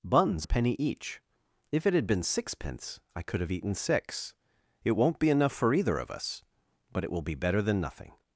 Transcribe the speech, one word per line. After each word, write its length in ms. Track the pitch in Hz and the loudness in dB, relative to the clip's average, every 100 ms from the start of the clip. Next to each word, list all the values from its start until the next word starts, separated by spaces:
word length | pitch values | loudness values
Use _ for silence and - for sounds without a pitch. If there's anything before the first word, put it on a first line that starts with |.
Buns 440 | 90 131 190 80 | 4 4 4 0
a 40 | - | 0
penny 300 | 120 120 113 | 2 2 0
each. 440 | 139 - - - _ _ _ _ _ | -4 -4 -10 -14 _ _ _ _ _
If 140 | 151 196 | 0 2
it 80 | |
had 120 | 180 113 | 2 2
been 160 | 98 | 0
sixpence! 760 | 85 - - - - 62 - - _ 85 | 0 -4 -6 -8 -8 -8 -12 -16 _ -12
I 60 | |
could 200 | - 95 | -6 -4
have 100 | 85 | -2
eaten 220 | 90 92 | -2 -2
six. 600 | 95 - 143 - - - _ _ _ _ _ | -4 0 -2 -2 -12 -12 _ _ _ _ _
It 80 | 113 | -2
won't 280 | 107 135 160 | 2 2 4
be 100 | 156 | 2
enough 220 | 143 139 | 4 2
for 220 | - 117 | 2 2
either 240 | 147 147 71 | 2 2 -2
of 140 | - | -4
us 320 | - - - _ _ _ _ _ | -8 -8 -10 _ _ _ _ _
but 100 | 92 | -6
it 80 | 82 | -2
will 100 | 87 | -4
be 140 | 80 71 | -4 -2
better 260 | 90 101 | 0 0
than 180 | 104 101 | 2 0
nothing." 320 | 71 - 50 - _ | -2 -6 -20 -20 _